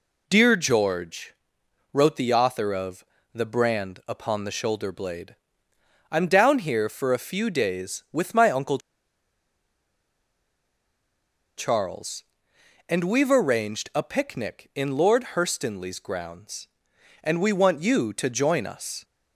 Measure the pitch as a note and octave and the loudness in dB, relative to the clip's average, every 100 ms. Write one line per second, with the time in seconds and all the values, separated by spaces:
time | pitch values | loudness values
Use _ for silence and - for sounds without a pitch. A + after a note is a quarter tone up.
0 | _ _ _ G3+ A#3+ G#3 C#3+ A2+ G2+ F2+ | _ _ _ 6 6 4 2 2 2 -2
1 | E2+ - - _ _ _ _ _ _ C#3 | -8 -14 -18 _ _ _ _ _ _ 2
2 | D3+ D3 A#2+ A#2 B2 - G#2 F#2+ F#2+ F#2 | 2 2 2 4 2 0 -4 -2 -6 -10
3 | _ _ _ A2+ A2 A#2 A#2 A2 F#2+ F#2 | _ _ _ -6 -2 2 2 0 -4 -10
4 | - A#2 - G#2+ G2+ - A#2 G#2+ G2+ F2 | -10 -8 -4 -4 -4 -4 -4 -4 -6 -6
5 | F#2+ F2 - - _ _ _ _ _ _ | -8 -8 -12 -20 _ _ _ _ _ _
6 | _ D#3 F3 F#3+ A#3+ C#4+ D#3+ A#2 G#2+ - | _ -2 4 6 6 4 0 -2 -2 -4
7 | C3+ B2 - F#3 A3+ D3+ G#2 F#2 F#2 - | -2 -2 -2 -4 -2 0 0 -2 -8 -12
8 | _ D3+ F#3 A3+ A3+ C3+ C#3+ C3+ _ _ | _ -6 0 4 4 4 -2 -4 _ _
9 | _ _ _ _ _ _ _ _ _ _ | _ _ _ _ _ _ _ _ _ _
10 | _ _ _ _ _ _ _ _ _ _ | _ _ _ _ _ _ _ _ _ _
11 | _ _ _ _ _ - - A2+ F#2 F2 | _ _ _ _ _ -10 0 0 0 -8
12 | - - _ _ _ _ _ _ - F3 | -12 -14 _ _ _ _ _ _ -2 -2
13 | F3 B3 C4+ C4+ D#3 A2+ G#2+ G#2+ - D3 | 2 0 4 4 4 2 0 -8 -4 -6
14 | - B3+ C#4 - G2+ - _ - C#3 C3+ | -2 -4 -4 -6 -8 -10 _ -6 -4 2
15 | F#3 A#3+ A#3+ - F3 - B2 G2 F#2 F2+ | 2 2 0 -4 -2 -4 -6 -6 -10 -10
16 | - F#2 E2+ F2 G#2+ - - _ _ _ | -6 -6 -6 -14 -16 -16 -16 _ _ _
17 | _ _ - E3+ G#3 F#3+ F#3+ D3+ F#3+ C4 | _ _ -2 0 0 4 2 2 0 0
18 | A2+ G2+ C3+ B2 C#3+ E3 G2 - - - | 0 -2 -4 0 0 0 -4 -10 -12 -12
19 | - _ _ | -16 _ _